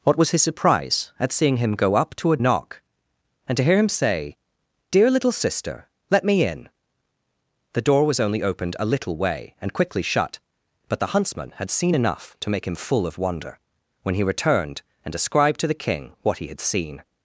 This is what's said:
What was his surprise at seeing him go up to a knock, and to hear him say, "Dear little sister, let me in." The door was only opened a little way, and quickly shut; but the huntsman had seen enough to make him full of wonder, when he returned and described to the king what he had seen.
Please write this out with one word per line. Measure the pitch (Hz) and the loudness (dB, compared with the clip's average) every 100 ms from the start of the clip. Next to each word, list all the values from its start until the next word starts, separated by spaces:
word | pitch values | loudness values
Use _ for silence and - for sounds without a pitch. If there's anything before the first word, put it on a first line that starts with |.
What | - 156 | 2 4
was | 160 | 2
his | 165 | 2
surprise | - - 180 101 67 - - _ | 0 2 2 2 0 -6 -6 _
at | - | -4
seeing | - 151 127 | 2 2 2
him | 120 | 0
go | 104 98 | 2 4
up | 101 - | 4 0
to | - 165 | -2 0
a | 156 | 2
knock, | 123 98 - - _ _ _ _ _ _ - | 2 2 -2 -20 _ _ _ _ _ _ -4
and | 127 | 0
to | |
hear | 135 190 | 4 4
him | 214 | 2
say, | - 120 87 73 - _ _ _ _ _ | 0 0 0 -4 -14 _ _ _ _ _
"Dear | 190 240 | 4 4
little | 254 254 | 4 0
sister, | - 104 - - 60 _ _ _ | 0 -4 -4 -8 -12 _ _ _
let | 202 | 0
me | 202 196 | 2 2
in." | 107 78 - _ _ _ _ _ _ _ _ _ _ | 0 -2 -14 _ _ _ _ _ _ _ _ _ _
The | - 113 | -2 2
door | 139 | 4
was | 151 131 | 4 2
only | 107 107 | 0 0
opened | 98 90 87 85 | -2 -2 -6 -4
a | 107 | -2
little | 135 - 80 | -2 -4 -2
way, | 92 73 57 _ | -2 -2 -10 _
and | 101 - | -8 -2
quickly | 175 98 | -2 -2
shut; | - 123 87 - _ _ _ _ _ | -2 -2 -2 -8 _ _ _ _ _
but | 113 | -4
the | 98 | 0
huntsman | 202 190 - 67 - | 0 -2 -6 -12 -10
had | 98 | -8
seen | - 175 | -2 0
enough | 156 117 76 - _ | 2 2 -2 -12 _
to | - | -4
make | 101 - | -4 -4
him | 85 | -8
full | - 127 85 | -2 0 0
of | 85 | -4
wonder, | 92 85 - - _ _ _ _ | -4 -4 -10 -16 _ _ _ _
when | 98 92 | -4 0
he | |
returned | 95 - 160 120 76 69 _ _ | 0 0 0 0 0 -10 _ _
and | - | -10
described | 80 - 151 147 147 | -8 -2 2 2 0
to | 156 | -4
the | 156 | -4
king | - 78 65 - | -4 -4 -6 -4
what | 110 90 | -4 -2
he | 73 | -8
had | 71 | -8
seen. | - 101 78 69 _ _ | -4 -4 -4 -10 _ _